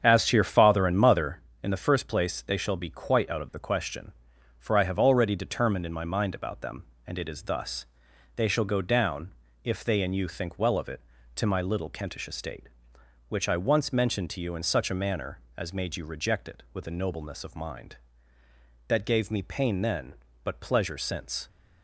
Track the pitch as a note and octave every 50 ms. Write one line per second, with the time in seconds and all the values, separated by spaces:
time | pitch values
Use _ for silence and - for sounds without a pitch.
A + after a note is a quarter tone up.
0 | - A#2 A2+ A2+ - - - A2 G2 - - B2 A2 G#2+ G2 G2 F#2+ F2+ F2 G2
1 | A#2 B2+ G#2 E2+ D#2 C#2+ C#2+ - - - - _ - G2+ G2 - - - C#3+ B2+
2 | - - - G2 F2 F2+ - - - - G2+ F#2 - - G2 F2 F2+ D#2+ - -
3 | - - B2+ B2 G2+ - - D#2 D2+ C#2 - D#2 - - G2+ F2+ - - - -
4 | - - - - - - _ _ _ _ - - - - A2 G#2 F#2+ F2+ F2+ F2+
5 | A#2 C3+ C3 B2 A#2 G2+ G2+ F2+ F#2+ - - - A#2+ A2+ G2+ F#2 F2 E2 E2 D#2+
6 | E2 E2+ F2+ G2+ G#2 G2 - - - A1+ - - - A#1 A1+ C2 - - - _
7 | _ - F#2 F2+ E2+ E2 D#2 D#2 - - E2 B1 - - - - - _ _ _
8 | _ _ _ - - - _ - A2+ G#2 - A#2+ G#2+ G2 G#2 G2 F#2 F2+ A#2 B2
9 | A2 F2 C#2+ C#2+ E2+ F#2+ - - - _ _ _ _ A#2+ A2 - - - A2 G#2
10 | F#2+ F2+ F#2+ G2 F#2+ F2+ - - F#2+ E2+ - - G#2 A#2+ G#2+ F2+ - - C2 -
11 | - - - - - - - - A#2+ G#2 G2 F#2 F2+ F#2 G#2+ G2+ E2 D#2 - -
12 | G2+ F2+ - - - - C#2+ - - D#2+ G#1+ - - - _ _ _ - - -
13 | - - _ _ _ _ A2 G2+ - - F#2 F2+ F#2 A#2 D3 D3+ C#3 - - B2
14 | B2 A#2+ - G#2+ F2+ E2 - F#2 F2 F2 E2+ E2 E2 - - B2 G#2+ - F#2+ F#2
15 | G2 G2 F#2+ D#2 C2 C#2 C#2+ - - - - - F2 E2+ F2+ F#2+ F#2 F2 - F2
16 | D#2 D2+ D#2+ D2 - A2+ A2+ - - - - - - _ - F#2 E2 D#2+ E2+ F2
17 | F#2+ F#2+ E2+ D#2+ D2+ D2 C#2 - - D#2 - D#2+ D#2+ D#2+ C#2 A#1 G#1+ - - -
18 | - _ _ _ _ _ _ _ _ _ _ _ - _ _ _ _ - A#2 A2
19 | G#2 - A#2 A2+ G#2 - A2+ G2+ F2+ - - - C#3 A#2+ G2+ F#2 G2+ A2+ F#2+ D2+
20 | C2 C2 - - - _ _ _ _ G2 - - - - B2+ A#2 G2 - D2+ D2
21 | - - F#2+ D2+ A#1 - - - - - _ _ _ _ _ _